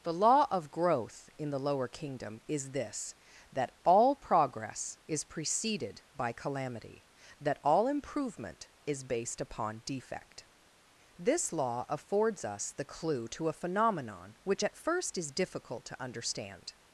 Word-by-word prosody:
The 170 - -1
law 235 - +8
of 175 -7 -1
growth 175 0 +1
in 150 0 -4
the 140 - -1
lower 135 -2 0
kingdom 120 -8 -10
is 140 -3 -3
this, 135 - -4 0.4
that - - -2
all 220 - +9
progress 275 - +1
is 155 -2 -1
preceded 200 +9 -1
by 120 - -1
calamity, 130 -3 -7 0.3
that - - 0
all 160 - +6
improvement 285 -3 -4 0.2
is 145 -2 -2
based 115 -2 -3
upon 110 -5 -5
defect. 130 -2 -9 0.7
This 255 - +3
law 125 -6 -1
affords 205 +8 +1
us 105 0 -3
the 145 - -6
clue 145 -5 -3
to 160 +8 -4
a 160 - +1
phenomenon 155 - 0
which 195 +2 +1
at 205 - -1
first 340 - 0
is 160 -6 -3
difficult 185 +6 -4
to - - -10
understand. 115 -6 -5
150 Hz, 140 wpm, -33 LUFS, 125-195 Hz, 0.7 s, all